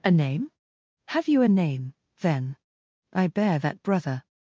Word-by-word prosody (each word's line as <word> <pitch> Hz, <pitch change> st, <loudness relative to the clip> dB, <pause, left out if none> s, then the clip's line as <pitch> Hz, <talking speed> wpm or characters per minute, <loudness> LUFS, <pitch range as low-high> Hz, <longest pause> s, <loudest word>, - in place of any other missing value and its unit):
"A 195 Hz, -, +4 dB
name? 160 Hz, -, +2 dB, 0.6 s
Have 325 Hz, +1 st, -1 dB
you 285 Hz, -4 st, +5 dB
a 235 Hz, -, +5 dB
name, 140 Hz, -9 st, +1 dB, 0.3 s
then?" 140 Hz, -7 st, -1 dB, 0.6 s
"I 185 Hz, 0 st, +2 dB
bear 190 Hz, -1 st, +1 dB
that 150 Hz, +6 st, -4 dB
brother." 150 Hz, -10 st, -1 dB
175 Hz, 150 wpm, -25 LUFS, 140-200 Hz, 0.6 s, you